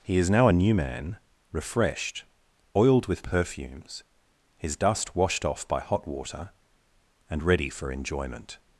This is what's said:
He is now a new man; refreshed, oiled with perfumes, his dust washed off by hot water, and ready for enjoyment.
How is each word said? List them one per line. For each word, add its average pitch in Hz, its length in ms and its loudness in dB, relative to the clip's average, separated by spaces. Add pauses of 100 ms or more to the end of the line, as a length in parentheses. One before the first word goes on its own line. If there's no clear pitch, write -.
He 92 140 0
is 90 140 4
now 120 160 6
a 101 60 6
new 90 220 4
man; 76 440 -4 (340)
refreshed, - 720 -4 (500)
oiled 123 340 4
with 87 180 -4
perfumes, - 800 -4 (520)
his 73 200 -6
dust - 400 -2
washed 90 280 0
off - 240 -4
by 69 140 -2
hot - 260 -4
water, 71 440 -10 (800)
and 78 120 -4
ready 78 300 2
for 67 200 -8
enjoyment. 65 680 -8 (220)